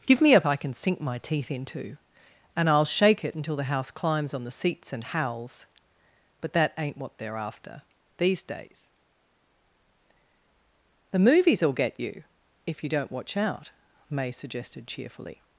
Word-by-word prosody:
Give 265 Hz, 0 st, +7 dB
me 305 Hz, -3 st, +9 dB
a -, -, +10 dB
I 145 Hz, -1 st, +3 dB
can 140 Hz, -2 st, -6 dB
sink 180 Hz, +8 st, -1 dB
my 125 Hz, -5 st, -4 dB
teeth 150 Hz, 0 st, -4 dB
into, 135 Hz, -1 st, -7 dB, 0.6 s
and 165 Hz, -1 st, +2 dB
I'll 150 Hz, 0 st, +6 dB
shake 205 Hz, +7 st, +5 dB
it -, -, -4 dB
until 155 Hz, -1 st, -4 dB
the 140 Hz, -, -3 dB
house 135 Hz, -1 st, -2 dB
climbs 155 Hz, -4 st, -2 dB
on 125 Hz, -3 st, -6 dB
the 120 Hz, -, -8 dB
seats 175 Hz, +7 st, -3 dB
and 115 Hz, -, -6 dB
howls. 120 Hz, +2 st, -5 dB, 0.7 s
But 160 Hz, -, -7 dB
that 160 Hz, -3 st, +3 dB
ain't 150 Hz, -3 st, -4 dB
what 135 Hz, -1 st, -11 dB
they're 110 Hz, 0 st, -8 dB
after, 105 Hz, -1 st, -10 dB, 0.4 s
these 180 Hz, 0 st, +2 dB
days." -, -, -13 dB, 2.2 s
"The 190 Hz, -, 0 dB
movies'll 250 Hz, -, +6 dB
get -, -, -1 dB
you, -, -, -7 dB, 0.4 s
if 160 Hz, -2 st, -6 dB
you 150 Hz, -, -4 dB
don't 145 Hz, -3 st, -2 dB
watch 130 Hz, +9 st, -7 dB
out," 205 Hz, 0 st, -2 dB, 0.4 s
May 135 Hz, -3 st, -3 dB
suggested 125 Hz, -1 st, -9 dB
cheerfully. -, -, -11 dB
150 Hz, 160 wpm, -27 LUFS, 130-170 Hz, 2.2 s, a